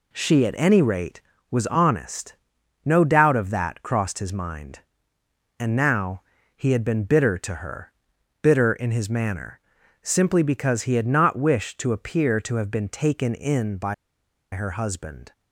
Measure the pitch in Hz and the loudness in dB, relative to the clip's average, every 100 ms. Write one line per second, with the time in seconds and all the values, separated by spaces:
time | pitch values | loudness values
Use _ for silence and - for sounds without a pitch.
0 | _ - - 151 110 - 175 208 127 95 | _ -10 2 4 2 0 4 6 6 0
1 | 87 - _ _ _ 123 107 156 170 98 | -6 -10 _ _ _ -2 0 2 2 2
2 | 62 - - _ _ _ _ _ 139 165 | -6 -14 -14 _ _ _ _ _ 2 4
3 | 156 151 151 127 95 101 85 - - 117 | 6 6 6 4 0 -4 -4 -6 -4 -2
4 | 95 - 95 98 85 78 71 65 _ _ | -2 -6 -8 -6 -8 -10 -14 -20 _ _
5 | _ _ _ _ _ _ 113 117 143 113 | _ _ _ _ _ _ -2 0 0 0
6 | 92 95 _ _ _ _ 135 127 113 110 | -4 -8 _ _ _ _ 0 0 0 -2
7 | 98 151 131 87 - 80 82 85 - _ | 2 2 2 -2 -6 -10 -10 -12 -16 _
8 | _ _ _ _ 151 139 117 - 120 117 | _ _ _ _ 2 4 2 0 -2 -2
9 | 101 117 110 87 58 - _ _ _ _ | -2 -4 -4 -6 -10 -18 _ _ _ _
10 | - - 185 180 147 135 131 117 - 120 | -4 0 2 2 0 0 -2 -2 0 0
11 | 113 143 170 - 151 120 - - 131 107 | 2 2 2 2 0 0 -2 -6 -4 -4
12 | - 170 143 110 - 117 104 110 101 - | -2 0 2 0 -2 -4 -2 -4 -4 -2
13 | 151 143 123 113 139 139 107 95 98 104 | -2 0 -4 -2 -2 -2 -2 -4 -6 -8
14 | _ _ _ _ _ 92 104 92 113 90 | _ _ _ _ _ -6 -6 -4 -6 -6
15 | 80 65 62 _ _ | -10 -14 -20 _ _